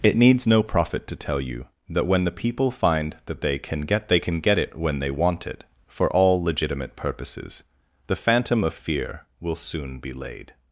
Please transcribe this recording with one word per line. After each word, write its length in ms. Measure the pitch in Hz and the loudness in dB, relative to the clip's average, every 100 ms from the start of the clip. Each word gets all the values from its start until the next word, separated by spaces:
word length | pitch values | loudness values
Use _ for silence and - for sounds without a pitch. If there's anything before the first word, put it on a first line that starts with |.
It 140 | 107 110 | 4 6
needs 300 | 123 131 113 | 6 6 4
no 160 | 110 | 2
prophet 420 | - 87 82 - - | 4 0 0 -4 -6
to 80 | |
tell 240 | 82 - 71 | -8 -4 -4
you 260 | 65 60 60 _ - | -4 -10 -12 _ -4
that 180 | 85 73 | -2 2
when 160 | 92 | 2
the 80 | 90 | 0
people 400 | - 120 120 131 | -2 -6 0 -2
find 460 | - 90 80 78 - | 2 2 2 -2 -8
that 160 | - 76 | -12 -4
they 180 | 76 71 | -2 -2
can 220 | - 76 | -4 -6
get 280 | 73 107 - | -2 -2 2
they 100 | 90 | 0
can 220 | - 82 | 2 0
get 160 | 101 98 | 2 2
it 200 | 73 - | 0 -2
when 220 | 80 71 | -2 0
they 120 | 71 | -4
want 360 | 69 87 90 - | 0 0 0 -8
it 180 | - - _ _ | -12 -16 _ _
for 240 | - 90 | -2 0
all 320 | 90 95 92 | 4 4 4
legitimate 520 | 85 80 73 69 64 | 0 -2 -2 -4 -6
purposes 680 | - 73 - - - 50 - _ _ _ _ - | -6 -6 -6 -8 -10 -10 -12 _ _ _ _ -6
the 80 | |
phantom 480 | 95 - 120 123 117 | -2 2 0 2 0
of 100 | 82 | 0
fear 500 | - - 73 65 - _ _ | -4 -4 -4 -4 -10 _ _
will 140 | 82 | -6
soon 440 | 80 - 78 67 65 | -6 -6 -8 -8 -10
be 140 | 64 | -10
laid. 400 | 64 65 52 50 _ _ | -10 -12 -12 -18 _ _